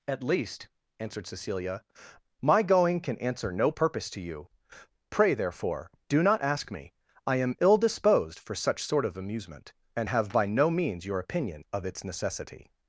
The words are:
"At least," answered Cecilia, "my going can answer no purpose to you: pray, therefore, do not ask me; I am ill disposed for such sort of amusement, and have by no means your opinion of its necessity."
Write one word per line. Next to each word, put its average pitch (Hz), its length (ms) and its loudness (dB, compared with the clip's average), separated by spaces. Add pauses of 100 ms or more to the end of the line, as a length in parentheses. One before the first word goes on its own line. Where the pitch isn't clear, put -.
"At 131 160 -4
least," 127 440 -2 (320)
answered 107 280 -8
Cecilia, 95 560 -4 (580)
"my 175 220 4
going 175 380 4
can 131 180 -4
answer 120 320 -4
no 110 200 2
purpose 156 380 -2
to - 100 -10
you: 82 280 -8 (640)
pray, 196 240 4
therefore, 87 560 -4 (180)
do 147 140 4
not 208 180 4
ask 143 300 -2
me; 76 200 -12 (360)
I 131 80 2
am 127 260 0
ill 196 160 8
disposed 190 640 2
for - 160 -8
such - 280 -2
sort 139 220 0
of 90 100 -4
amusement, 95 580 -8 (220)
and 113 140 -2
have 107 240 0
by 110 140 4
no 127 240 2
means 123 360 -2
your 98 140 -2
opinion 90 540 -6
of 98 100 -4
its 92 220 -8
necessity." - 680 -8 (160)